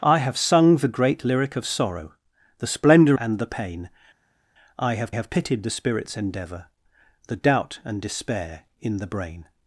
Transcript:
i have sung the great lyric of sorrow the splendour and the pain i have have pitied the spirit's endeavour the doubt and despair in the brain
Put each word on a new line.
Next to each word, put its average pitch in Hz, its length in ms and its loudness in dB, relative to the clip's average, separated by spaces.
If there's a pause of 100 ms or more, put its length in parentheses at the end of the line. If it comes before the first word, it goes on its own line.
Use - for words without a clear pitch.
i 151 140 4
have 131 200 -2
sung 165 400 6
the 143 100 0
great 127 360 0
lyric 131 320 0
of 123 120 -6
sorrow 87 480 -6 (420)
the - 80 -8
splendour 151 520 6
and 110 220 -4
the 95 80 -4
pain 87 420 -10 (880)
i 120 160 -2
have 107 180 -6
have 113 180 -6
pitied 131 340 -2
the 113 80 -4
spirit's - 460 -4
endeavour 92 500 -6 (640)
the 117 80 -6
doubt 135 480 0
and 104 160 -6
despair 90 600 -8 (180)
in 107 160 -4
the 98 100 -6
brain 85 420 -10 (180)